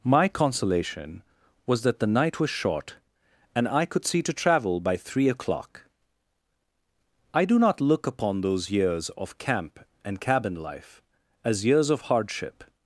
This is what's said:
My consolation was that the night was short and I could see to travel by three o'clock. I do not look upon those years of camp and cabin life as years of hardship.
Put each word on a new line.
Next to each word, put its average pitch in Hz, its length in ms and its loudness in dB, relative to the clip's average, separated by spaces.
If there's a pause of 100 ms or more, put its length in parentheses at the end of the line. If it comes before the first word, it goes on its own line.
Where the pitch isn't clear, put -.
My 143 240 4
consolation 90 920 -2 (460)
was 120 160 0
that 123 160 0
the 110 80 2
night 131 320 0
was 156 100 0
short - 460 -4 (580)
and 120 140 0
I 143 180 0
could - 200 -4
see 170 180 0
to - 100 -2
travel 117 460 2
by 92 180 0
three 135 320 0
o'clock. - 560 -6 (1500)
I 170 120 4
do 233 140 2
not 226 200 4
look 147 280 2
upon 101 340 -2
those 95 300 0
years 90 460 0
of - 200 -10
camp 98 420 -4 (240)
and 101 160 -8
cabin 113 360 0
life 78 480 -14 (420)
as 107 200 0
years 143 240 4
of 151 120 0
hardship. - 640 -4 (220)